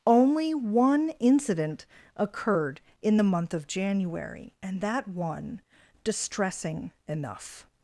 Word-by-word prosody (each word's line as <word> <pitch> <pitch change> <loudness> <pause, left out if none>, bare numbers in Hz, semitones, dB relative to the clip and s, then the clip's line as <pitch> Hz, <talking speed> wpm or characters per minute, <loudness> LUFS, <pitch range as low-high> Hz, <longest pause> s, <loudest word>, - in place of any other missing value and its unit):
Only 275 +8 +6
one 275 +4 +3
incident 210 - +3 0.3
occurred 170 -8 -1 0.2
in 215 0 +4
the 210 - +6
month 175 -3 +1
of 155 -4 -5
January, 195 +5 -3
and 190 -1 -6
that 220 +3 -2
one 180 +5 -7 0.4
distressing 195 -5 -3 0.2
enough. 150 -3 -8
205 Hz, 105 wpm, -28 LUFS, 170-240 Hz, 0.4 s, Only